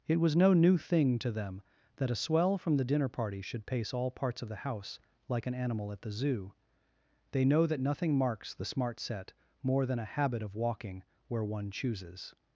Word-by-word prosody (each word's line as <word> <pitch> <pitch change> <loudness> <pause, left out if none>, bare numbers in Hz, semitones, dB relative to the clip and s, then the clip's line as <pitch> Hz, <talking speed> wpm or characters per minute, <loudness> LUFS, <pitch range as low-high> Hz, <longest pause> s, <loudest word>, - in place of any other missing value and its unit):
It 160 +1 +3
was 165 -2 +4
no 190 +3 +8
new 175 +1 +8
thing 145 -7 +3
to 120 - -2
them 100 -3 -6 0.4
that 130 -3 0
a - - 0
swell 170 - +3
from 160 -5 +1
the 135 - +1
dinner 140 +1 +2
party 105 -5 -4
should 110 +2 -7
pace 125 -3 -3
all 125 0 -1
parts 125 -1 -4
of 120 - -6
the 110 +5 -8
house 105 -7 -6 0.3
like 120 -2 -2
an 125 - -2
animal 115 -5 -3
at 105 - -10
the 110 - -7
Zoo; 105 -4 -2 0.8
they 130 -1 +3
know 155 +5 +6
that 155 -3 -1
nothing 145 +3 +1
marks 125 -4 -1
the - - -7
Smart 125 -6 -2
Set 105 -6 -6 0.3
more 130 +1 +2
than 130 -2 -1
a 110 - -8
habit 135 -6 +1
of 105 -2 -8
walking 110 -5 -4 0.2
where 115 -4 -2
one 105 -1 -4
chooses. 95 -5 -6
125 Hz, 210 wpm, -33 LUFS, 110-140 Hz, 0.8 s, no